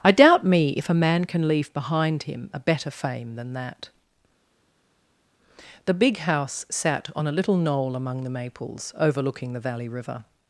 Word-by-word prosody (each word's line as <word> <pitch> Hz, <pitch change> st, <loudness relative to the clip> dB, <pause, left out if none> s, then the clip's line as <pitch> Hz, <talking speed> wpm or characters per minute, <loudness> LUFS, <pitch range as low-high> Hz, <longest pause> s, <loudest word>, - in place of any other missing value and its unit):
I 195 Hz, -, +10 dB
doubt 305 Hz, -, +9 dB
me 175 Hz, -6 st, +4 dB
if -, -, -5 dB
a 175 Hz, -, +4 dB
man 165 Hz, +1 st, +3 dB
can 170 Hz, -2 st, -1 dB
leave 150 Hz, -1 st, 0 dB
behind 160 Hz, 0 st, -1 dB
him 120 Hz, -, -10 dB
a -, -, -7 dB
better 145 Hz, +1 st, 0 dB
fame 125 Hz, -5 st, -7 dB
than 120 Hz, +2 st, -10 dB
that. 125 Hz, -1 st, -10 dB, 2.0 s
The 190 Hz, -, +3 dB
big 235 Hz, +4 st, +3 dB
house 145 Hz, -6 st, -2 dB
sat -, -, -1 dB
on 150 Hz, 0 st, -2 dB
a -, -, -1 dB
little 190 Hz, +3 st, +1 dB
knoll 135 Hz, -6 st, 0 dB
among 130 Hz, 0 st, -6 dB
the 130 Hz, -, -7 dB
maples, 125 Hz, -1 st, -9 dB
overlooking 135 Hz, -4 st, -1 dB
the 125 Hz, -, -7 dB
Valley 120 Hz, -1 st, -6 dB
River. 120 Hz, -1 st, -9 dB
145 Hz, 170 wpm, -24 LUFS, 125-165 Hz, 2.0 s, I